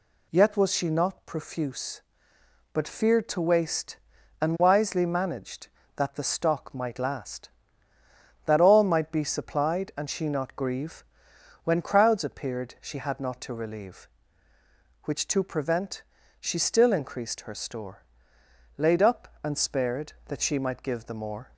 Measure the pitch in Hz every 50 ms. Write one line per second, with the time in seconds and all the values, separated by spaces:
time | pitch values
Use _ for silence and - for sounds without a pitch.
0 | _ _ _ _ _ _ - 170 202 220 - 208 196 185 - - 180 165 156 160
1 | 175 190 - _ _ - - 160 - - - 165 156 139 123 - - - - -
2 | _ _ _ _ _ _ _ _ _ _ _ _ _ _ _ 156 147 - - -
3 | 220 220 226 226 220 - - 185 165 165 175 170 165 156 - - - - - _
4 | _ _ _ _ _ _ _ _ 156 160 165 165 175 180 196 208 220 196 - 180
5 | 175 170 170 175 190 185 139 107 - - - - - _ _ _ _ _ _ -
6 | 139 139 _ - 135 - - - - 165 156 131 _ - - 131 127 123 117 -
7 | 123 135 143 123 98 - - - - - _ _ _ _ _ _ _ _ _ _
8 | _ _ _ _ _ _ _ _ _ - 151 151 175 190 208 214 208 190 170 160
9 | 156 - - 156 147 - - - - - - 151 143 156 165 185 190 - _ -
10 | 151 143 - - 160 151 143 139 131 - _ - 139 127 127 127 147 165 - -
11 | - _ _ _ _ _ _ - - - - _ _ 165 165 170 160 - - 202
12 | 214 233 226 196 - 135 - - - 135 123 123 127 120 - _ - - - 139
13 | - 147 131 123 135 127 123 - - - 120 113 113 110 110 107 101 95 87 -
14 | - _ _ _ _ _ _ _ _ _ _ _ _ _ _ _ _ _ _ _
15 | - - 147 - - - - 190 185 - - 160 139 160 165 175 196 190 - -
16 | - _ _ _ _ _ _ _ - - - 170 - - - 226 240 247 214 160
17 | 135 - - 127 117 - - - - - 104 - - - - 113 104 95 95 -
18 | _ _ _ _ _ _ _ _ _ _ _ _ _ _ _ - 147 160 175 170
19 | 190 233 240 - - - - - - 151 147 - - - - 135 127 123 120 139
20 | 156 - - - - - 147 - - - 151 135 135 131 127 - - 135 123 113
21 | 107 - 113 110 107 107 107 107 131 _ -